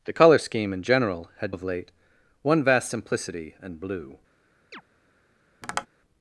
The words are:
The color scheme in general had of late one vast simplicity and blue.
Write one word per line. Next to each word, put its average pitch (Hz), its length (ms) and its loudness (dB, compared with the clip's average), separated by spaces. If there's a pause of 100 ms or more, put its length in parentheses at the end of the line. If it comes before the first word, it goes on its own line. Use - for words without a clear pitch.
The - 80 -8
color 156 280 8
scheme 107 340 -4
in 92 80 -6
general 98 480 0 (100)
had 98 140 -6
of 90 140 -10
late 90 280 -6 (500)
one 147 240 2
vast 127 240 2
simplicity 90 720 -6
and 87 180 -14
blue. 87 380 -8 (2000)